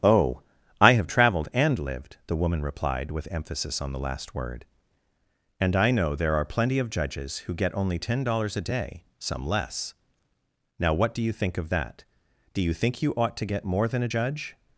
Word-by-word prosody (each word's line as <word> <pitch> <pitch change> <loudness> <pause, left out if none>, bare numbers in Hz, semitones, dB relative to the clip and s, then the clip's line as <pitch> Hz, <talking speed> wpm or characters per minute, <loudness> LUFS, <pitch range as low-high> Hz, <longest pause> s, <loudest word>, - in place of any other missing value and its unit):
"Oh, 100 - +6 0.4
I - - +12
have 110 -7 +3
traveled 95 -8 +5
and 135 +1 +4
lived," 65 - -7
the 85 - -2
woman 85 -2 0
replied 65 -1 -3
with 80 +1 -6
emphasis 80 -2 -3
on 70 - -5
the 65 -1 -6
last 65 -1 -6
word. - - -7 0.9
"And 95 0 +2
I 115 +6 +5
know 85 -12 +2
there 80 +1 0
are 75 -1 +2
plenty 120 - +1
of 125 -3 -2
judges 70 - -4
who - - -4
get 90 0 0
only 95 -3 -1
ten 120 +9 -1
dollars 115 -4 -1
a - - -1
day, - - -5 0.2
some 65 +2 -5
less. - - -2 0.9
Now, 85 -2 +3
what 110 +9 +2
do 120 - -4
you 115 0 +1
think 105 -4 -3
of 80 -3 -6
that? - - -3 0.5
Do 95 - 0
you 85 -1 +1
think 120 - -1
you 150 - +2
ought 115 -1 0
to - - -3
get 100 -1 -3
more 100 +3 +1
than 125 +1 -1
a 120 - -1
judge?" 125 +6 -2
95 Hz, 205 wpm, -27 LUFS, 75-115 Hz, 0.9 s, I